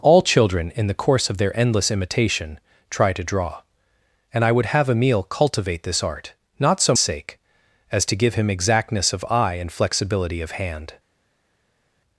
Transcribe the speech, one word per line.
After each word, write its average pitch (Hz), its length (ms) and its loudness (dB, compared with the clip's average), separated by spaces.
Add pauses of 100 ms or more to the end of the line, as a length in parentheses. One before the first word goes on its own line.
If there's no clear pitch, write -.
All 170 200 8
children 92 540 2
in 104 120 -2
the 98 60 -2
course - 360 0
of 101 80 -4
their 98 200 0
endless 117 340 0
imitation 92 680 -2 (300)
try 101 240 2
to 92 100 -6
draw; 87 380 -4 (720)
and 117 100 0
I 113 80 4
would 120 160 2
have 147 220 2
Emile 117 340 2
cultivate 95 600 -2
this 90 200 -4
art; 80 300 -8 (260)
not 156 220 0
so - 160 2
sake, - 400 -4 (520)
as 104 160 0
to 113 100 -2
give 113 180 2
him 104 160 0
exactness 101 640 0
of 92 180 -6
eye 110 240 0
and 87 180 -6
flexibility 92 680 -2
of 80 100 -8
hand. 78 420 -8 (1200)